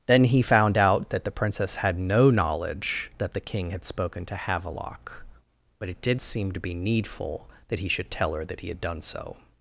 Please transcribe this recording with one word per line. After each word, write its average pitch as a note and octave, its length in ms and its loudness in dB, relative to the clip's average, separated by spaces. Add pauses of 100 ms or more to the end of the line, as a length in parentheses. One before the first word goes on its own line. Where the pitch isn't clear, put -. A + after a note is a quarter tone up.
Then B2+ 180 8
he B2+ 160 4
found G#2+ 360 4
out G2+ 320 4
that - 140 -4
the - 80 -2
princess G#2 440 -2
had F#2 220 0
no G2+ 320 6
knowledge E2 880 0
that F#2 160 -4
the - 60 -4
king F2+ 320 -4
had F2+ 140 -8
spoken F2+ 400 -4
to G2+ 100 -8
Havelok, - 920 -6 (540)
but F#2+ 100 -8
it F#2 120 -10
did B2 200 0
seem G2 300 0
to F#2 80 -6
be F2+ 160 -6
needful F#2+ 760 -2 (200)
that G#2+ 100 -2
he F#2+ 100 -6
should - 220 -4
tell D#2+ 220 -2
her D#2+ 120 -6
that E2+ 160 -10
he F2+ 80 -8
had F2 120 -8
done E2+ 200 -6
so. - 360 -8 (240)